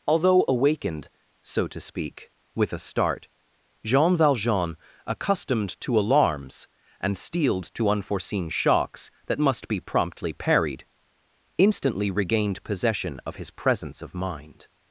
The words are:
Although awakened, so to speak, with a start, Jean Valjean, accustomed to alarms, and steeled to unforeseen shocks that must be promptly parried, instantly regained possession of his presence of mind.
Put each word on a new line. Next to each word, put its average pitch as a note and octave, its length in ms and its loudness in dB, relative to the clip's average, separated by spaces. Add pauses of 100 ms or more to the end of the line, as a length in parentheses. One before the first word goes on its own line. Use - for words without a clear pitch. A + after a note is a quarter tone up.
Although E3+ 400 6
awakened, A#2+ 640 0 (340)
so F#2+ 240 0
to E2 120 -8
speak, - 520 -6 (240)
with A2 180 0
a E2 60 -6
start, - 480 -2 (560)
Jean C#3+ 320 4
Valjean, A2 600 2 (300)
accustomed A2+ 760 -2
to A#2 160 0
alarms, G2+ 720 0 (320)
and G2 180 -2
steeled A#2+ 560 0
to G#2+ 160 2
unforeseen G2 600 -2
shocks F2+ 600 0 (180)
that A2+ 120 -2
must D3 280 0
be G2+ 120 -2
promptly F2 540 -2
parried, E2 520 -2 (720)
instantly B2 520 2
regained G2+ 540 0
possession G2+ 600 -4
of E2 120 -6
his E2+ 140 -10
presence F2+ 500 -4
of D2+ 120 -12
mind. E2 540 -8 (240)